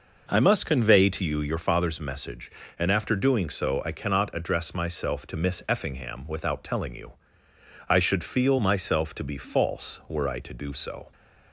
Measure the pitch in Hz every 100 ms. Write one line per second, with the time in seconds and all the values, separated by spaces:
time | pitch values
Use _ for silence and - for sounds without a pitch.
0 | _ _ - 104 151 208 - 143 110 101
1 | 98 - 85 73 73 80 - 87 87 80
2 | 71 - - - - - - - 87 104
3 | - 101 131 123 78 - 69 69 - 78
4 | 107 98 104 - 87 87 - 87 87 -
5 | 76 71 - 80 87 - - 117 73 65
6 | 60 55 71 78 82 69 - 117 76 57
7 | 55 - _ _ _ _ - - - 90
8 | - 92 - 131 131 131 98 98 - 80
9 | 78 - 71 71 - 139 110 50 - -
10 | - 76 69 64 - 64 71 67 - 50
11 | - _ - _ -